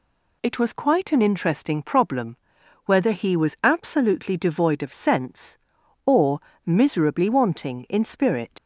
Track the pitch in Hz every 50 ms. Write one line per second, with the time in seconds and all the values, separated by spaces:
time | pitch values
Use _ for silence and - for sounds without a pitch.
0 | _ _ _ _ _ _ _ _ - 240 - - 240 226 - - - 285 311 359
1 | 381 - 311 254 214 208 202 175 - 175 147 - - - 151 151 - - - 269
2 | 240 - 135 127 117 113 117 _ _ _ _ _ _ _ _ _ _ - 190 190
3 | 185 226 208 - - 190 180 165 156 151 - _ - 240 311 330 - - - 311
4 | 254 220 185 - - - 190 170 - 175 151 - 170 160 151 139 143 135 - -
5 | - 302 262 135 127 123 - - - - - _ _ _ _ _ _ _ _ _
6 | _ - 277 196 151 139 143 151 _ - _ _ _ 175 165 196 262 285 - 180
7 | 156 151 143 - 170 208 233 269 254 196 - - - 143 123 123 123 _ - 208
8 | 220 - - _ 285 240 160 120 117 - _ - _